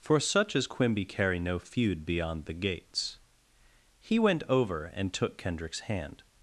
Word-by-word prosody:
For 155 -1 +5
such 200 +8 +3
as 130 - +4
Quimby 115 -5 +1
carry 95 -2 +1
no 90 0 -1
feud 95 -8 -1
beyond 80 -3 -2
the - - -7
gates. 90 0 -2 0.8
He 225 - +1
went 200 -8 +4
over 105 -13 +2
and 95 +2 -5
took - - -1
Kendrick's 80 -3 -6
hand. - - -6
95 Hz, 160 wpm, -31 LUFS, 85-130 Hz, 0.8 s, For